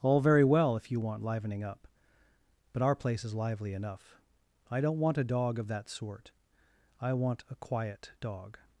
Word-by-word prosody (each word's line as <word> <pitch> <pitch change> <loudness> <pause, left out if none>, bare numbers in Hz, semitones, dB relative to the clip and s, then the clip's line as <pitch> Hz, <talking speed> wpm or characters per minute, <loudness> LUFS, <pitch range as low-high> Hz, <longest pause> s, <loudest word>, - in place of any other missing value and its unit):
All 135 +2 +6
very 150 0 +8
well 150 -2 +6
if 110 +4 -7
you 120 - 0
want 110 -1 -4
livening 110 -2 -4
up, 100 -1 -10 0.9
but 125 - -3
our 140 +2 +5
place 120 -4 -2
is 110 -2 -6
lively 110 -2 -3
enough. 100 0 -9 0.5
I 125 +2 -1
don't 155 +2 +1
want 160 -1 +3
a 140 - +3
dog 125 -1 0
of 115 - -4
that 105 -1 -6
sort. 105 -3 -10 0.7
I 125 +2 -1
want 125 -2 -1
a - - -9
quiet 115 -5 -6
dog." 100 -3 -9
115 Hz, 185 wpm, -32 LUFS, 105-130 Hz, 0.9 s, very